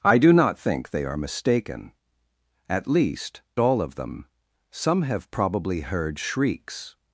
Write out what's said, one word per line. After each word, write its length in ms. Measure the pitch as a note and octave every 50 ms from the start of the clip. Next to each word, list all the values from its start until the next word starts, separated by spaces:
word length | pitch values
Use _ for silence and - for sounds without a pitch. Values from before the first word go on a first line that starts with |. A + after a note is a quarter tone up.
| -
"I 140 | G2+ A2+
do 160 | B2 C#3 E3 E3+
not 240 | E3+ D3 G#2+ F2
think 320 | - - A#2+ E2+ C2 B1 -
they 160 | - D#2 C#2+
are 120 | C2+ C#2+
mistaken 720 | D2+ D2 C#2 - - - C3 A#2+ B2 - - C2+ A1 G#1 A1 _ _ _ _ _ _ _ _ _ _ _ _ _ _ _
at 200 | - F2+ G2 -
least, 560 | - C#3+ F3 C#3 E2 C2 - - - - - _ _ _ -
all 220 | A#2 B2+ C3+ A2+
of 120 | E2+ C#2 -
them. 320 | - C2 A#1 B1 B1 B1+ _ _ _ _ _ _ _ _ _
Some 320 | - - - D#3 E3+ F#3+ D#3+
have 260 | C3+ A#2 F#2 - _
probably 520 | - - G2+ F#2+ F#2 G2+ E2 F#2+ F2+ E2
heard 360 | D2+ D2 F#2 F2 D#2+ D#2+ D2+
shrieks." 760 | - - - - C3 C#3 C3 E2+ - _ - - - - - - _ _ _